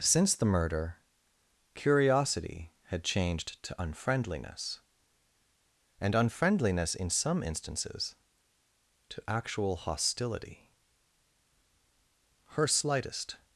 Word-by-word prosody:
Since 190 Hz, +4 st, +7 dB
the 115 Hz, -, +1 dB
murder, 80 Hz, -3 st, 0 dB, 0.8 s
curiosity 135 Hz, -, +3 dB
had 90 Hz, -2 st, -6 dB
changed 85 Hz, -4 st, -1 dB
to 90 Hz, -, -7 dB
unfriendliness, 120 Hz, +10 st, -4 dB, 1.2 s
and 100 Hz, +3 st, 0 dB
unfriendliness 115 Hz, -, +3 dB
in 90 Hz, -1 st, -5 dB
some 165 Hz, -, +2 dB
instances 80 Hz, -1 st, -4 dB, 0.9 s
to -, -, -12 dB
actual 105 Hz, -3 st, -2 dB
hostility. 110 Hz, +6 st, -2 dB, 1.8 s
Her 155 Hz, 0 st, +1 dB
slightest 140 Hz, -2 st, +1 dB
105 Hz, 80 wpm, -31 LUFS, 85-140 Hz, 1.8 s, Since